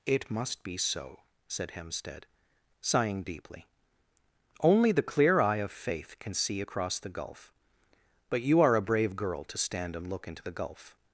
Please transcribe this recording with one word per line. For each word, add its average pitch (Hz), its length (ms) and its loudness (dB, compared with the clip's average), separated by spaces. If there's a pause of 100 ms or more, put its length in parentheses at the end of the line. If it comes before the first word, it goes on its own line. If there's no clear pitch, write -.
"It 135 260 0
must 117 320 -6
be 90 140 -8
so," 69 440 -6 (260)
said - 240 -8
Hemstead, 82 520 -10 (560)
sighing 104 440 0
deeply. - 440 -12 (960)
"Only 220 300 6
the 151 120 4
clear 160 360 4
eye 107 180 4
of 101 140 -4
faith - 480 -6
can 104 140 -8
see 98 280 -2
across 95 400 -4
the 98 100 -10
gulf. - 420 -10 (800)
But 123 120 0
you 151 200 6
are 127 140 8
a 107 60 4
brave 110 340 2
girl 90 300 -4
to - 120 -10
stand 87 380 -4
and 87 120 -6
look 92 200 -6
into 82 160 -12
the 92 80 -8
gulf." - 440 -10 (180)